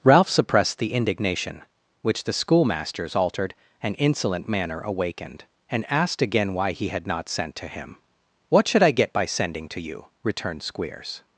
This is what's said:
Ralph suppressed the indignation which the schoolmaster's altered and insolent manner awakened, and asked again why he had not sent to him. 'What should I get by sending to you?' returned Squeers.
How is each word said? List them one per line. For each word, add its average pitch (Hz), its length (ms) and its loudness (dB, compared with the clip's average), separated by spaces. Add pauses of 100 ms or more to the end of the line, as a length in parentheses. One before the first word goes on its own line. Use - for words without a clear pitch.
Ralph 156 260 8
suppressed - 500 2
the 113 140 -4
indignation 98 680 -2 (400)
which - 220 0
the - 100 -4
schoolmaster's 90 800 0
altered 95 380 0 (300)
and 101 160 -2
insolent 120 500 0
manner 87 320 -2
awakened, 92 640 -6 (240)
and 117 220 -2
asked 156 320 0
again 101 320 0
why 95 160 -2
he 92 160 -4
had 87 180 -6
not 85 240 -4
sent 80 280 -6
to 87 100 -12
him. - 300 -14 (520)
'What 196 180 4
should 208 140 4
I 175 80 8
get 117 240 2
by 101 120 0
sending 80 440 -6
to - 100 -10
you?' 80 280 -10 (160)
returned 90 400 -4
Squeers. - 600 -10 (140)